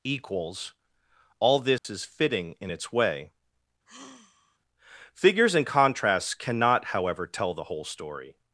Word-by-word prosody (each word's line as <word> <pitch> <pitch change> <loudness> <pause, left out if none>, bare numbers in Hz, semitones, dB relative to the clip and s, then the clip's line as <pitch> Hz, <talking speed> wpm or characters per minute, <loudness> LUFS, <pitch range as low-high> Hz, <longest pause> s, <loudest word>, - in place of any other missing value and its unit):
Equals 95 - -6 0.7
All 140 +1 +5
this 130 -3 0
is 100 - -8
fitting 90 - -2
in 95 -2 -9
its 85 - -8
way. - - -1 1.8
Figures 220 +3 +5
and 155 -3 +3
contrasts 135 -2 +2
cannot, 120 +1 +1
however, - - -3
tell - - -4
the - - -10
whole 75 - -9
story. 75 - -12
125 Hz, 120 wpm, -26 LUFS, 95-140 Hz, 1.8 s, All